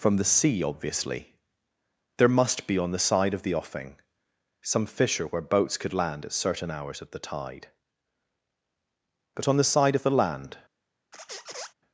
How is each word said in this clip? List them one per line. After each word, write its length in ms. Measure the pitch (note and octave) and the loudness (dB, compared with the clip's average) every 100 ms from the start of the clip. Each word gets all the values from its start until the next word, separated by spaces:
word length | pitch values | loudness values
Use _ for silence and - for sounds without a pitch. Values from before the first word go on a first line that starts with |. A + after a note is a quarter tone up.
From 160 | G#2+ G2+ | 4 2
the 160 | F#2+ | 2
sea, 300 | - D#3+ G#2 | 4 2 2
obviously. 680 | D2 C#2+ D2 - - B1+ - _ _ _ _ _ _ _ _ - | -2 -4 -6 -4 -4 -6 -10 _ _ _ _ _ _ _ _ 4
There 180 | B2 | 4
must 300 | B2+ B2 - | 6 2 0
be, 100 | - | -2
on 140 | F#2+ F2 | -2 0
the 160 | F2+ | -2
side 300 | - F#2+ G2 | 2 2 2
of 80 | F#2+ | 0
the 100 | G2 | -2
offing, 440 | E2 - D2 C2+ C#2 _ _ _ _ _ _ | -2 -4 -12 -12 -18 _ _ _ _ _ _
some 280 | - A2+ G#2+ | -4 -2 -2
fissure 400 | - B2+ - D#2+ | 0 0 0 -2
where 160 | E2+ | -4
boats 340 | D#2+ G2+ F#2 - | 2 2 2 -2
could 160 | - | -2
land 320 | F#2 E2+ D2 | -2 -2 -4
at 60 | - | -6
certain 400 | - G2 E2+ F2 | -2 -2 -2 -4
hours 320 | D#2 C#2+ C#2 | -6 -8 -10
of 80 | - | -12
the 80 | - | -12
tide. 480 | - D#2 C2 C2 - _ _ _ _ _ _ _ _ _ _ _ _ _ _ _ _ | -8 -6 -6 -10 -18 _ _ _ _ _ _ _ _ _ _ _ _ _ _ _ _
But 120 | - - | -2 2
on 100 | C#3 | 4
the 140 | C3+ | 4
side 240 | D3+ C#3 | 4 4
of 100 | C3+ | 4
the 120 | C3+ C3+ | 2 2
land? 440 | F#2 C#2 C2+ - _ _ _ _ _ - - - - - - _ _ | 2 -2 -10 -18 _ _ _ _ _ -20 -16 -16 -14 -14 -14 _ _